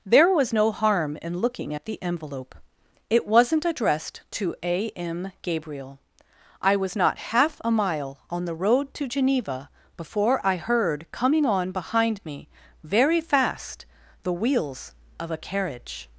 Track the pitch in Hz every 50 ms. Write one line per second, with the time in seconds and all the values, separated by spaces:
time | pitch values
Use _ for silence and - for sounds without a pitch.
0 | _ 190 202 277 330 381 381 320 262 - 226 220 214 220 202 - 220 214 208 180
1 | 156 147 147 - - 170 175 175 208 247 - - 135 143 151 147 _ - 220 -
2 | - 180 175 160 156 143 143 131 127 _ - - - _ _ _ _ _ _ _
3 | _ _ 214 240 - 208 214 233 247 240 320 311 294 339 320 - 240 180 151 156
4 | - - - - _ _ - - 208 170 - - - 175 175 180 220 233 - -
5 | 175 170 165 175 185 190 - _ - 180 170 160 - 160 147 139 135 135 139 -
6 | _ _ _ _ _ _ _ _ - - - - - 190 202 196 190 185 - 208
7 | 185 156 - - - - - 233 285 320 - - - 233 226 220 202 185 165 151
8 | 139 135 135 _ _ _ 180 175 175 175 165 160 180 208 240 269 285 277 _ -
9 | 285 247 - 285 262 262 269 254 208 - 131 131 139 - _ _ _ _ _ -
10 | 165 - - 208 202 226 262 - - 196 185 175 - - 240 240 214 170 147 147
11 | 160 _ - - 240 262 302 320 302 254 202 185 180 185 175 185 165 - - 226
12 | 226 226 220 185 _ 160 143 143 147 _ - - - - - _ - 151 185 220
13 | 262 302 339 339 330 - - 269 254 170 139 - - - - - - - - _
14 | - - - _ _ 180 175 175 208 254 285 226 160 143 131 - - - - -
15 | - - - - 170 160 165 151 - - 190 196 190 165 127 123 - - - -
16 | - - -